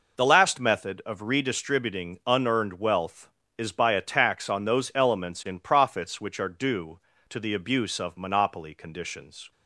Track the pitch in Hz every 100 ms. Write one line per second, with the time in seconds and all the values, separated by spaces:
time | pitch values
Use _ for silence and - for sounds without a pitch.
0 | _ - 127 170 190 - 123 101 98 92
1 | - 98 107 139 131 117 - 139 117 92
2 | 87 87 - 127 123 113 107 85 107 95
3 | 82 - - _ _ - 113 - 117 98
4 | - 143 120 95 - 101 104 127 131 135
5 | 131 101 90 87 98 92 - 143 131 95
6 | 85 - 104 - 95 87 135 107 80 82
7 | _ _ _ 131 107 104 87 131 101 -
8 | 90 87 95 101 101 - 78 73 85 78
9 | 85 - 71 - - _